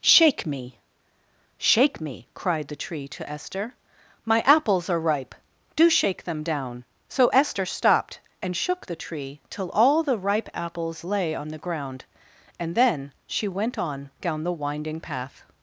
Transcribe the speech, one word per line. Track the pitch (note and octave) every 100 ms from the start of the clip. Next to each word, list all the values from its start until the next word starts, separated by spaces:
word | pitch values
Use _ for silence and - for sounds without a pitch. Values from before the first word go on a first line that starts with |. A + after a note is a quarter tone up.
Shake | - - E4 - D#3+
me! | C#3 B2 _ _ _ _ _ _ _ _ _
Shake | - G#3+ D4 -
me!" | D#3 G#2 -
cried | - F#3+ D#3+ C#3+
the | D3
tree | - D#3+ C#3
to | - D#3+
Esther." | D3+ - F#3+ A3+ _ _ _ _ _
My | - A3+ -
apples | D4+ C4 F#3 E3+
are | E3+
ripe. | D#3+ D3 C3 - _ _ _
Do | - E4+
shake | - G3+ F3+
them | - D#3
down!" | D3+ D3+ B2+ A#2+ - _ _
So | - B3
Esther | B3+ D4 - F#3
stopped | - A3+ E3 - - _ _
and | F3+ F3+
shook | - F4+ -
the |
tree | E3 - D#3+ C3+ C#3+ _
till | - F#3
all | G3 B3 D#4
the | D#4 A3
ripe | F#3+ G3 -
apples | E3+ E3+ - E3 D#3+
lay | E3+ G3+ E3+
on | C3+ D3+
the | D#3
ground, | F3+ D#3+ C#3 C3 - _ _ _ _ -
and | E3 F#3
then | B3+ D3+ C#3 _ _
she | - G#3
went | F3+ A#3 B3
on | E3+ C#3 C#3 _
down | F3+ D#3
the | E3
winding | E3+ C#3+ D3 D3+ D#3+
path. | - C#3 C3 - - _